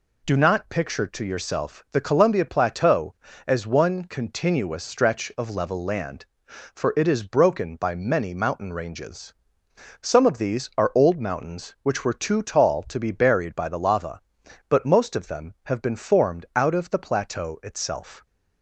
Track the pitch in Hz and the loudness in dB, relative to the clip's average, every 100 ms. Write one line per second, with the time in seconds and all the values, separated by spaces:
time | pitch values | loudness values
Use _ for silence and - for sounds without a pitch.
0 | _ _ - 139 156 214 - 170 160 - | _ _ 0 4 4 2 -2 -4 -4 -4
1 | 101 - 101 90 - 82 76 - _ 139 | -4 -4 -6 -6 -4 -6 -6 -12 _ -4
2 | - 151 220 208 160 - 117 - 170 101 | 0 4 4 2 0 0 0 2 2 2
3 | 78 _ - - - 131 107 131 175 185 | -2 _ -20 -14 -2 -2 2 2 2 -2
4 | 175 - 113 - 175 170 92 80 - - | -8 -8 -8 -2 0 0 -2 -6 -10 2
5 | 117 113 - - 113 101 87 92 90 104 | 2 2 -8 -8 -6 -4 -4 -4 -4 -6
6 | 71 69 - _ _ - - - 135 - | -6 -12 -20 _ _ -20 -20 -4 0 2
7 | 156 127 104 127 180 175 85 82 90 87 | 0 0 0 4 4 4 -8 -4 -4 -4
8 | 101 156 98 90 113 - 98 85 85 78 | -2 -2 -2 -2 -2 -2 -8 -8 -8 -10
9 | - - - _ _ _ _ _ - - | -14 -16 -20 _ _ _ _ _ -20 -14
10 | - 240 262 120 104 113 - - - 127 | 2 4 4 2 -2 -2 -4 0 2 6
11 | 147 175 107 85 80 87 - _ 139 131 | 4 4 -4 -6 -8 -12 -14 _ -4 -2
12 | 123 117 - 214 214 156 110 76 - 123 | -4 -4 -2 -2 2 4 4 2 -6 -6
13 | 113 98 127 104 85 87 82 85 92 104 | -6 2 2 2 0 -6 -6 -2 0 0
14 | 82 - _ _ - - _ 139 135 196 | -2 -14 _ _ -20 -20 _ 0 4 2
15 | 240 - - 76 80 - - 120 120 113 | 2 -8 -6 -10 -10 -16 -6 -4 -2 -6
16 | - 196 104 85 - - 143 175 175 185 | 2 4 4 -2 -4 0 0 0 -4 -6
17 | - 107 101 - 82 80 101 - - 69 | -2 -2 -2 -6 -8 -8 -12 -10 -8 -8
18 | - - _ _ _ _ | -10 -20 _ _ _ _